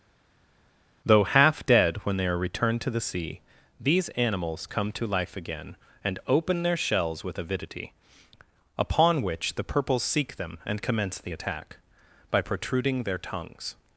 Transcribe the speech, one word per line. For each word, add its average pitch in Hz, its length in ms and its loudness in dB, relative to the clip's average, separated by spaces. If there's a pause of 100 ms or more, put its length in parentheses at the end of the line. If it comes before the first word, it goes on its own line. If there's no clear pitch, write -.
(1040)
Though 107 200 8
half 143 420 4
dead 95 400 6
when 98 140 0
they 92 80 0
are 90 100 2
returned 113 460 -2
to - 80 -2
the 113 100 -2
sea, 90 400 -6 (400)
these 165 300 0
animals 92 560 -2
come 104 260 -4
to 117 140 -4
life 92 300 -2
again, 80 420 -10 (260)
and 95 220 -2
open 170 360 0
their 175 140 0
shells 85 480 -2
with 90 140 -6
avidity; 87 560 -6 (840)
upon 165 440 4
which 87 320 -4
the - 100 -4
purples 135 400 0
seek - 320 -2
them, 87 300 -8
and 107 160 -2
commence 107 360 -2
the 87 160 -8
attack, - 460 -8 (540)
by 101 100 4
protruding 127 600 -2
their 92 160 -2
tongues. - 560 -10 (200)